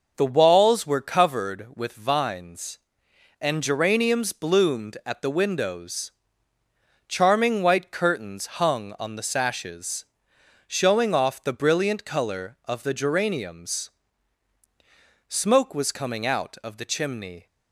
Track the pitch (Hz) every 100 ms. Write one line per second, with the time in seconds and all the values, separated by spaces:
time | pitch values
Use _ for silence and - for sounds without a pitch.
0 | _ - 135 139 160 180 214 226 147 139
1 | - 180 180 127 98 98 110 110 117 -
2 | 110 147 127 92 87 85 - - _ _
3 | _ _ _ _ 147 156 139 139 175 226
4 | 233 233 214 - 156 190 180 120 107 -
5 | 120 120 135 151 202 170 101 90 87 -
6 | - _ _ _ _ _ _ _ _ _
7 | _ - 185 214 233 220 175 185 - -
8 | 175 151 107 98 - - 170 127 101 -
9 | 110 110 - 135 127 - 90 85 - -
10 | - _ _ _ _ _ _ - 185 214
11 | 233 156 131 - - 127 147 170 196 208
12 | - 156 117 95 92 127 - 120 139 135
13 | 139 165 214 160 90 85 85 - - _
14 | _ _ _ _ _ _ _ _ _ _
15 | _ _ _ - 196 262 262 147 139 -
16 | 135 113 117 123 85 - 113 107 120 -
17 | 147 120 98 87 _ _ _